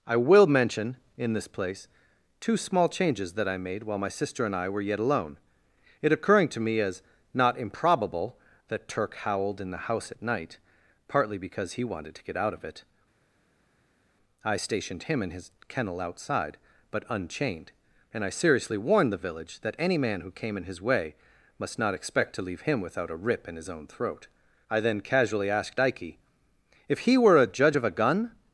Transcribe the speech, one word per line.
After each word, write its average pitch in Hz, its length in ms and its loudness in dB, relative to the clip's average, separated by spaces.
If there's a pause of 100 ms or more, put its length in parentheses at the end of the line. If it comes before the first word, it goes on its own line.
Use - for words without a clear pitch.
I 117 80 0
will 170 320 8
mention, 123 500 2 (200)
in 120 160 -2
this 104 140 -4
place, 95 400 -6 (520)
two 226 180 2
small 180 320 2
changes 101 440 -2
that 104 140 -2
I 95 100 -2
made 92 260 -6
while 107 160 -4
my 98 100 -2
sister - 360 -4
and 101 100 -2
I 90 120 -2
were 101 140 -4
yet 101 180 -2
alone. 110 380 -2 (640)
It 151 100 2
occurring 180 380 4
to - 100 -8
me 110 200 0
as 98 220 -2 (320)
not 123 260 2
improbable 110 760 0 (320)
that - 180 -6
Turk - 280 -4
howled 98 460 -4
in 92 100 -8
the 87 140 -10
house 113 260 -4
at - 100 -16
night, 104 360 -4 (500)
partly 107 300 0
because 92 360 -8
he 120 100 -4
wanted 78 320 -8
to - 80 -20
get 87 140 -8
out 98 160 0
of - 100 -14
it, - 200 -14 (1600)
I 101 140 0
stationed 92 480 -4
him 151 180 -2
in 90 100 -4
his 90 200 -14 (160)
kennel 95 320 -6
outside, 87 580 -6 (340)
but 107 180 -4
unchained; 98 640 -6 (400)
and 110 100 -6
I 95 60 -4
seriously 120 480 2
warned 143 340 2
the 98 60 -4
village 82 440 -10
that 110 180 -4
any 180 180 0
man 110 220 0
who 90 100 -12
came 107 260 -8
in 90 80 -6
his 90 160 -10
way 95 360 -2 (420)
must 101 220 -8
not 104 160 0
expect - 400 -2
to 107 60 -6
leave 90 200 -8
him 147 180 -2
without 87 300 -6
a 82 60 -6
rip 101 320 -2
in 85 80 -12
his 80 120 -12
own 80 200 -12
throat. 101 400 -8 (420)
I 110 100 2
then 107 200 0
casually 107 500 0
asked 104 300 -2
Ikey 90 400 -2 (680)
if 143 120 0
he 254 180 6
were 208 200 10
a 123 100 8
judge 143 300 4
of 123 100 2
a 104 60 2
gun? 165 440 0 (180)